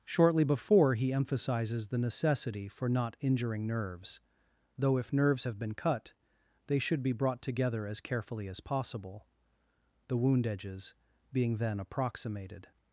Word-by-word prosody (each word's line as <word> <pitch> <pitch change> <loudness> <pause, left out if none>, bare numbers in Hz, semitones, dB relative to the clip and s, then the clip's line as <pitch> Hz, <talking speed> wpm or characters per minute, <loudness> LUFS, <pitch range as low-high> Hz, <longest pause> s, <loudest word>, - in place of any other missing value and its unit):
Shortly 165 -2 +6
before 145 - +6
he 130 +3 0
emphasizes 120 -4 -1
the 125 - -3
necessity 120 -4 0
for 125 +5 -4
not 120 -2 0
injuring 120 -6 0
nerves, 95 -5 -5 0.6
though 135 -1 +3
if 125 - -5
nerves 140 -2 +4
have 120 -5 -4
been 110 -2 -5
cut - - -2 0.5
they 140 -1 +2
should 135 +1 0
be 130 -1 +1
brought 130 +1 -1
together 125 -4 -1
as 105 +1 -5
carefully 115 -4 -5
as 95 +2 -8
possible, 110 -7 -5 0.8
the 125 - -1
wound 125 -1 +3
edges 100 -2 -7 0.4
being 120 -3 +1
then 110 -3 -2
approximated. 105 -1 -6
120 Hz, 145 wpm, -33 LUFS, 110-130 Hz, 0.8 s, Shortly